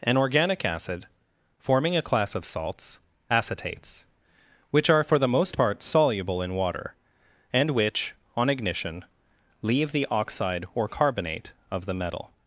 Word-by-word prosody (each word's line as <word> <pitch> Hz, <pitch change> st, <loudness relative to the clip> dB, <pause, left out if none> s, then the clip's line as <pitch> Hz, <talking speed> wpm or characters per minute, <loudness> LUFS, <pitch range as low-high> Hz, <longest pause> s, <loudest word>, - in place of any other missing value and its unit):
An 120 Hz, +2 st, +4 dB
organic 150 Hz, +8 st, +3 dB
acid, 85 Hz, 0 st, -3 dB, 0.5 s
forming 135 Hz, +6 st, +2 dB
a 165 Hz, -, +4 dB
class 105 Hz, -8 st, 0 dB
of -, -, -5 dB
salts, -, -, -7 dB, 0.3 s
acetates, -, -, -2 dB, 0.7 s
which 150 Hz, +3 st, +4 dB
are 155 Hz, -1 st, +7 dB
for 150 Hz, 0 st, +3 dB
the 135 Hz, -, +3 dB
most 135 Hz, +9 st, +1 dB
part 115 Hz, -6 st, +1 dB
soluble 100 Hz, -, +2 dB
in 90 Hz, 0 st, -4 dB
water, 95 Hz, -2 st, -3 dB, 0.6 s
and 140 Hz, +4 st, +3 dB
which, 105 Hz, -4 st, +1 dB, 0.2 s
on 120 Hz, +3 st, +2 dB
ignition, 90 Hz, -, -2 dB, 0.6 s
leave 135 Hz, +8 st, +1 dB
the 145 Hz, -1 st, 0 dB
oxide 90 Hz, -4 st, -2 dB
or 115 Hz, -3 st, +1 dB
carbonate 100 Hz, -, -1 dB, 0.2 s
of 95 Hz, -1 st, -5 dB
the 95 Hz, -, -3 dB
metal. 90 Hz, -2 st, -6 dB
120 Hz, 145 wpm, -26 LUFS, 95-145 Hz, 0.7 s, are